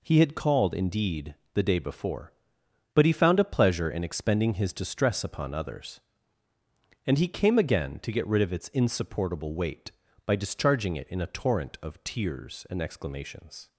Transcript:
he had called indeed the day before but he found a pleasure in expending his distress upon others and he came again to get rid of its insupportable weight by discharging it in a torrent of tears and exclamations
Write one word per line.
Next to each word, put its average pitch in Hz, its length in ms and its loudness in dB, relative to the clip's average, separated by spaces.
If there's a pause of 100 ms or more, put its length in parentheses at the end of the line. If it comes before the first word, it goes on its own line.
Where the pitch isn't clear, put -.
he 156 180 4
had 151 160 4
called 131 380 2
indeed 87 640 -2 (180)
the 101 100 2
day 92 160 2
before 76 540 -6 (640)
but 151 100 6
he 165 60 6
found 175 280 4
a 196 60 4
pleasure 87 440 2
in 82 140 -4
expending 107 520 0
his 95 180 -2
distress - 500 -2
upon 71 300 -6
others - 460 -8 (1040)
and 135 140 2
he 175 80 2
came 220 320 2
again 85 400 0
to - 120 -6
get 104 160 -2
rid 104 140 4
of 92 100 2
its 87 180 -4
insupportable 87 840 -2
weight 80 380 -4 (340)
by 104 100 2
discharging 101 600 0
it 67 140 -8
in 90 120 -2
a 82 60 -2
torrent 90 560 -2
of 78 220 -10
tears 80 680 -6
and 92 120 -4
exclamations - 840 -10 (100)